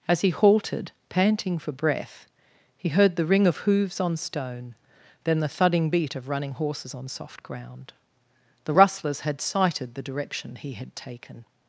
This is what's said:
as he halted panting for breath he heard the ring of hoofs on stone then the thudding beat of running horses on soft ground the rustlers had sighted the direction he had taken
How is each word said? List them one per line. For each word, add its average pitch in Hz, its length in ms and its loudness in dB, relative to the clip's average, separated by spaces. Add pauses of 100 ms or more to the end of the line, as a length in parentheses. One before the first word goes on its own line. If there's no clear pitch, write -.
as 175 140 2
he 196 80 4
halted - 640 2 (180)
panting 185 500 0
for - 120 -6
breath 135 540 -4 (500)
he - 140 -4
heard 180 260 4
the 170 100 0
ring 196 200 4
of 175 120 4
hoofs 202 420 0
on 170 180 -2
stone 123 580 -8 (480)
then 160 160 2
the 156 100 0
thudding 170 400 2
beat 156 260 -2
of 127 120 -8
running 139 260 -6
horses 147 420 -6
on 131 120 -10
soft - 360 -14
ground 127 500 -14 (720)
the 156 80 -2
rustlers 160 500 4
had 143 200 -2
sighted 165 520 0
the 139 80 -8
direction 131 540 -8
he 135 180 -10
had 123 220 -12
taken 120 500 -14 (220)